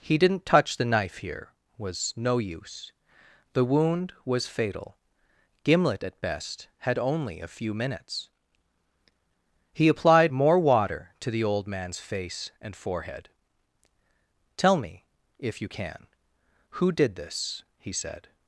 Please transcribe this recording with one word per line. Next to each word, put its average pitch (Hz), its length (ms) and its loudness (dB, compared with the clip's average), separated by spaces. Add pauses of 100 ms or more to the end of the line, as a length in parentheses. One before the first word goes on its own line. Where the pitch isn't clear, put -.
He 156 160 0
didn't 185 280 4
touch - 320 4
the 127 80 -2
knife 110 320 0
here - 320 -10 (280)
was 95 400 -6
no 123 220 0
use. - 520 -10 (600)
The 127 100 4
wound 160 480 2 (140)
was 123 220 -2
fatal; - 500 -6 (680)
Gimlet 151 400 2
at 95 160 -10
best - 480 -8 (120)
had 123 180 -2
only 123 420 -4
a 85 80 -12
few 110 260 -8
minutes. 113 540 -8 (1400)
He 156 160 2
applied 160 460 6
more 143 260 4
water 110 600 2
to - 120 -8
the 113 120 -2
old 104 240 -2
man's 92 320 -8
face - 520 -8 (100)
and 107 140 -12
forehead. - 540 -8 (1300)
"Tell 185 200 4
me, 95 280 -8 (320)
if - 240 -6
you 104 80 -6
can, - 380 -10 (640)
who 180 200 0
did 135 260 2
this?" - 460 -10 (140)
he 98 160 -12
said. - 360 -10 (200)